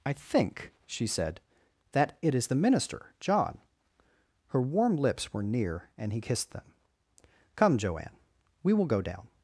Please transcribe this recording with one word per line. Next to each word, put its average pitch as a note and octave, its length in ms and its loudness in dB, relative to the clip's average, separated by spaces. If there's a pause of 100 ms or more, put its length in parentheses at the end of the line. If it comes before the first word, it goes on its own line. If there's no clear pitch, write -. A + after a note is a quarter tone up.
"I C#3 100 -2
think," - 600 -2 (140)
she - 180 -4
said, E2+ 360 -2 (500)
"that - 320 0
it D#3+ 100 2
is B2 140 0
the C#3 160 2
minister, - 560 0
John." - 400 0 (880)
Her C3 140 0
warm F#3 340 2
lips C#3 360 0
were G#2 120 -4
near, G2+ 520 -2
and G#2+ 160 -6
he A2+ 100 -4
kissed - 340 -4
them. - 200 -14 (840)
"Come, F#3 220 4
Joanne. F2+ 380 -4 (480)
We F#3+ 80 2
will G3+ 160 2
go G#2 140 2
down." F2+ 260 -10 (160)